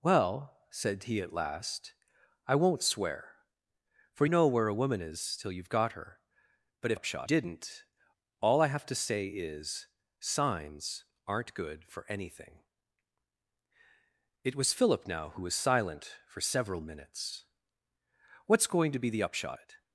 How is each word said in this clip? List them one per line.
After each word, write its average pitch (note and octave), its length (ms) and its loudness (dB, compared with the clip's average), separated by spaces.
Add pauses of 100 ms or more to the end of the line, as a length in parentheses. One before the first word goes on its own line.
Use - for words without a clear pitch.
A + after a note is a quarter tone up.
"Well," C#3 680 2
said G2+ 320 -2
he A2 180 0
at E2 120 -8
last, D#2+ 600 -6 (540)
"I C3+ 80 4
won't E3 280 2
swear; - 640 -4 (680)
for D3 120 2
know E3+ 200 6
where A#2 220 4
a G#2 60 2
woman A#2+ 260 0
is D#2+ 380 -6
till G2 140 -6
you've F2+ 260 -2
got A2 160 2
her; - 260 -16 (640)
but A2+ 100 0
if G#2+ 80 0
upshot - 360 -4
didn't, G#2 640 -4 (560)
all B2+ 220 6
I D3+ 40 6
have C#3+ 200 -4
to C3 80 -4
say G#2 320 -2
is, D#2+ 600 -8 (320)
signs D#2+ 840 -4 (220)
aren't A2+ 260 -4
good D#2+ 320 -8
for - 240 -14
anything." - 540 -10 (1800)
It B2+ 120 -2
was C#3 180 0
Philip G#3+ 340 4
now D#2+ 240 -4
who F#2 120 -8
was F2 120 -2
silent, G2+ 640 0 (100)
for - 140 -10
several G2 400 -2
minutes. - 640 -12 (1000)
"What's G#3+ 200 6
going E3 260 4
to C3 60 -2
be A#2+ 120 0
the G#2+ 120 0
upshot C#2 360 -4
it?" - 200 -20 (180)